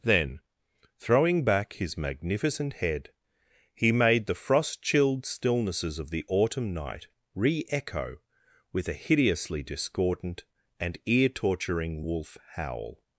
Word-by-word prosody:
Then, 65 -1 +3 0.6
throwing 160 +8 +4
back 100 -2 +2
his 85 -5 -5
magnificent 100 - -2
head, 80 - -3 0.6
he 115 - +4
made 115 -1 +5
the - - -2
frost 145 +3 +1
chilled 135 -3 +3
stillnesses 95 -13 0
of 75 -3 -8
the 80 -1 -5
autumn 110 +2 +1
night 75 -6 -8 0.3
re 140 - +1
echo 145 -2 -4 0.6
with - - -3
a - - -2
hideously 120 - +1
discordant 90 +6 -2 0.3
and 85 0 -4
ear 125 +4 +5
torturing 85 -8 -2
wolf 80 -1 -6 0.2
howl. - - -8
100 Hz, 125 wpm, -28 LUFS, 80-130 Hz, 0.6 s, made